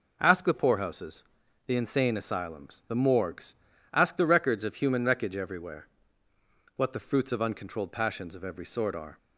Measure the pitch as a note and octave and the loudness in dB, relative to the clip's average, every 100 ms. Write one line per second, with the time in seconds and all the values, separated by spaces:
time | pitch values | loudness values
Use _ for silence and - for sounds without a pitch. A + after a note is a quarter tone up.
0 | _ _ E3 F#3 - - C3+ G2+ F#2+ - | _ _ 4 4 4 2 2 2 0 -6
1 | E2 - _ _ _ _ - B2 A#2 C#3 | -14 -14 _ _ _ _ -4 -2 0 0
2 | B2+ G#2+ - F#2+ F2 D2+ C#2+ - _ A#2 | 0 0 -2 -4 -4 -10 -16 -20 _ 0
3 | C3+ B2+ F2+ E2 - _ _ _ _ C#3+ | 4 4 2 -6 -18 _ _ _ _ 2
4 | E3+ - E3 E3+ C#3 A2 G#2+ - C#3 B2+ | 2 2 4 4 4 0 -2 -2 0 2
5 | B2 B2+ G#2 F#2+ F#2 F2+ E2+ D2+ - _ | 2 2 0 -4 -6 -8 -8 -12 -16 _
6 | _ _ _ _ _ _ _ - C3 G#2+ | _ _ _ _ _ _ _ -4 -4 -4
7 | - C#3 B2+ A2+ A2+ G#2+ G2+ A2+ F#2 - | 0 0 0 -2 -2 -4 -6 -6 -6 -2
8 | A2 - F2+ F2 F#2 F2 - - G#2+ E2+ | -4 -2 -12 -10 -10 -10 -8 -4 -2 -4
9 | D#2 - _ | -12 -18 _